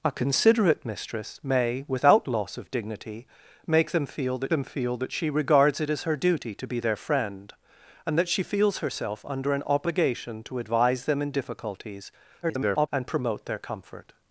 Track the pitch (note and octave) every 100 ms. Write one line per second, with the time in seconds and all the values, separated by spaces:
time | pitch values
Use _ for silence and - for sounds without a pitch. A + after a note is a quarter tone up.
0 | D3 - C#3 C3+ A3+ A3+ F#3+ - A#2 G2+
1 | - A2 G#2+ - C#3 C3 A#2+ B2+ C#3+ C3
2 | D3 A3 - A#2 G2 - G2+ B2 G#2 G#2+
3 | A2+ G#2+ - - - - - D#3+ D#3+ E3+
4 | C#3+ - B2+ B2+ C3 D3+ C3 C#3+ B2 B2
5 | C3 - D#3 D3 D3 D3 C#3+ C#3+ D3 D3+
6 | E3 D3 F3+ E3+ A#2 G2 A#2 A#2+ A#2 G#2
7 | - C#3 G#2+ G2 G2+ - _ - - -
8 | - D#3 F3+ - - G3+ G#3 - C#3+ -
9 | A2 G#2+ - C3+ C3+ C#3+ - C#3+ E3+ D#3+
10 | D3+ A#2+ - A2 A2+ B2 G#2+ A2+ B2 B2+
11 | C#3 C#3+ C#3+ C#3 B2+ A2+ A2 F#2+ A2 G2
12 | - _ _ _ E3+ B2+ G#2+ G2+ D3+ C#3
13 | B2+ D3 B2 G#2+ - G#2+ - G#2 - G2
14 | - _ _